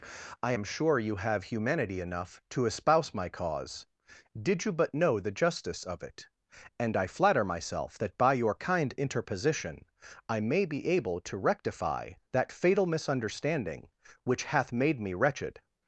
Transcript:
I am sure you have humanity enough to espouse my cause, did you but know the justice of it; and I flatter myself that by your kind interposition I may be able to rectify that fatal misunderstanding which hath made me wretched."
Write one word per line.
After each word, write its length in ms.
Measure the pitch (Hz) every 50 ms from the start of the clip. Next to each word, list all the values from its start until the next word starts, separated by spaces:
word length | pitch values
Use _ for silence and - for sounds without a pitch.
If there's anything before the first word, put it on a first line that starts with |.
| - - - - - - - _
I 120 | - 123
am 120 | 127 110
sure 380 | 104 - - - 151 160 151 123
you 160 | 107 107 107
have 260 | 95 92 113 107 101
humanity 560 | 95 - 120 110 107 123 160 165 123 95 98 92
enough 420 | 87 87 87 87 90 - - - _ _
to 160 | - 139 123
espouse 460 | 113 - - - 156 156 160 151 -
my 160 | - 104 90 82
cause, 560 | - - 87 82 76 69 67 - - - - _ _ _ _ _ - - _ _ _ 113
did 240 | 104 165 202 170 -
you 60 | 226
but 240 | 175 156 165 - -
know 240 | 147 175 165 120 104
the 140 | 90 104
justice 500 | 101 - 170 175 170 - - 90 85 -
of 220 | - 90 87 85 -
it; 240 | - - - - - _ _ _ _ - - - - _ -
and 180 | 120 113 104
I 120 | 104 95 -
flatter 360 | - - 175 202 190 127 104
myself 540 | 92 87 85 - - 95 82 69 - - -
that 180 | 110 101 _
by 180 | - 123 131 139
your 200 | 123 117 107 98
kind 400 | _ - - 185 175 151 120 -
interposition 920 | - 143 135 - 123 - - 110 92 104 151 151 - - 85 76 - - _ _ _ - - - - _ -
I 100 | 113 110
may 280 | 107 113 143 190 202
be 200 | 156 151 135 -
able 340 | 151 175 180 113 95 85 90
to 140 | _ - -
rectify 760 | 98 101 156 208 - - 113 - - - 80 69 60 57 57 - _ _ _
that 220 | - 127 - -
fatal 340 | - - - 175 196 202 190
misunderstanding 1000 | 175 160 156 - - 139 127 110 101 - - - 143 170 147 104 82 73 64 - - _ _ _ - - _
which 220 | _ 127 127 - -
hath 260 | - - 143 123 -
made 300 | 123 117 131 156 156 120
me 140 | 104 98 90
wretched." 460 | 92 120 143 - - 87 76 - - _ _ _ _ _